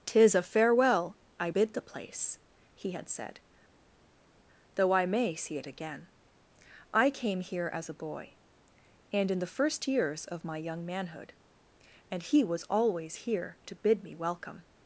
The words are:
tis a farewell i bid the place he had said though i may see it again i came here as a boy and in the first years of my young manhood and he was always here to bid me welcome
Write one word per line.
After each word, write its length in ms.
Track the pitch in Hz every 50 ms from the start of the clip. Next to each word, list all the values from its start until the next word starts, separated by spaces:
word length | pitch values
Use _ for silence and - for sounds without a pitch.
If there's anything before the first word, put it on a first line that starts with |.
| _
tis 300 | - - 226 226 214 185
a 60 | 185
farewell 760 | 170 - - 220 220 233 240 240 262 262 226 175 175 175 - _ _ _ _ -
i 120 | 175
bid 280 | 170 170 190 214 220 -
the 80 | -
place 580 | - - - - - - - - - - - - _ _ _ _ _ _ _
he 180 | - - 190
had 180 | 175 151 - -
said 320 | - - 113 - - - _ _ _ _ _ _ _ _ _ _ _ _ _ _ _ _ _ _ _ _ _ _ - _ _ _ _
though 180 | - 190 185 190
i 120 | 185 185
may 300 | 180 190 233 247 190 160
see 220 | - - - 156
it 100 | 139 131
again 420 | 143 131 - 160 156 147 143 160 - _ _ _ _ _ _ _ _ _ _ - - - - - _ -
i 180 | 220 240 285
came 300 | 277 - 247 214 190 185
here 280 | 185 - 196 180 175 160 -
as 160 | 165 160 -
a 120 | 156 -
boy 340 | 160 156 147 143 - - - _ _ _ _ _ _ _ _ _ _ _ _ _ _ _
and 180 | - 202 196 190
in 100 | 190 185
the 140 | 175 175 -
first 340 | - 277 311 - - -
years 380 | 269 269 262 180 143 151 156 -
of 200 | - 175 165 -
my 120 | 160 156
young 280 | 156 160 165 160 170 170
manhood 500 | 175 180 190 190 170 160 - - - - _ _ _ _ _ _ _ _ _ - - - - _ _
and 140 | 190 175 170
he 200 | - - 294 247
was 200 | 165 170 165 -
always 600 | - 190 214 233 226 180 170 160 160 - - -
here 320 | 240 226 180 170 - 165 _ _
to 100 | - 190
bid 280 | - - 214 220 - -
me 120 | 160 -
welcome 500 | 170 165 170 175 170 - - 151 175 165 _ _ _ _